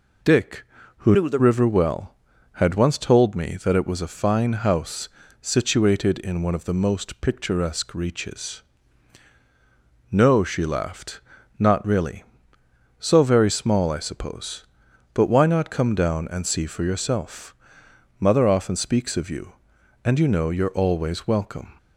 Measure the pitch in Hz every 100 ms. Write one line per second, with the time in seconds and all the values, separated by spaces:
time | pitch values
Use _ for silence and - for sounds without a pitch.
0 | _ _ - 151 - - _ - - _
1 | 120 196 156 135 123 117 120 101 82 50
2 | 98 _ _ _ _ - 90 95 131 -
3 | - 120 120 95 78 92 101 92 - 90
4 | 85 - 104 110 120 110 110 85 - -
5 | - _ - _ - 127 - 117 107 101
6 | 101 92 95 87 87 85 - 90 101 101
7 | - - - - - 90 85 80 - 87
8 | 87 - - - - - _ _ _ _
9 | _ _ _ _ _ _ _ _ _ _
10 | _ 98 127 123 90 - 80 69 52 -
11 | - - _ - _ _ 107 101 104 101
12 | 82 - _ _ _ _ _ _ _ _
13 | - 165 131 120 107 - 117 101 87 76
14 | - - - - - - _ _ _ _
15 | _ - 104 120 156 165 156 - 123 98
16 | 85 80 80 90 87 - 78 - 87 92
17 | - 117 78 - - _ _ - _ _
18 | _ _ 95 120 113 95 - 90 - 120
19 | - - 87 73 - _ _ _ _ _
20 | 120 131 156 90 80 90 95 - 95 85
21 | 80 87 - 107 101 - - - _